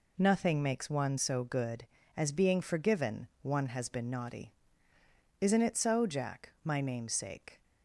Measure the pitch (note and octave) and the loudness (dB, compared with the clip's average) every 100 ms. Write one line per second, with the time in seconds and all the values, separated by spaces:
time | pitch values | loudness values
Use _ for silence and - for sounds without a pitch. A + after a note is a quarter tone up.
0 | _ - F#3+ F#3+ F#3 D3 C#3+ C3 - D3 | _ 2 4 4 2 2 0 -2 -2 0
1 | C#3 C3+ - B2+ B2 C3 A#2 A#2 - _ | 0 0 0 -2 -2 -2 -2 -6 -12 _
2 | _ - D3+ D3 F#3+ F#3 - E3+ F#3+ G3+ | _ -2 -2 2 4 2 0 0 2 2
3 | B2 G#2+ A#2+ _ C3 C#3+ C3+ B2+ A#2+ B2 | 0 -4 -12 _ -2 -2 -2 -4 -6 -6
4 | A#2+ B2+ A#2+ A2+ A2 _ _ _ _ _ | -4 -6 -6 -10 -14 _ _ _ _ _
5 | _ _ _ _ G3 A3+ A#3 - A#3 A3+ | _ _ _ _ 4 4 4 2 2 2
6 | A#3 C#3+ A#2 F#2 - _ D#3+ C#3+ C3+ B2 | 2 0 -4 -8 -18 _ -2 0 0 -4
7 | A2+ - G2 - - - _ _ | -4 -4 -6 -10 -14 -20 _ _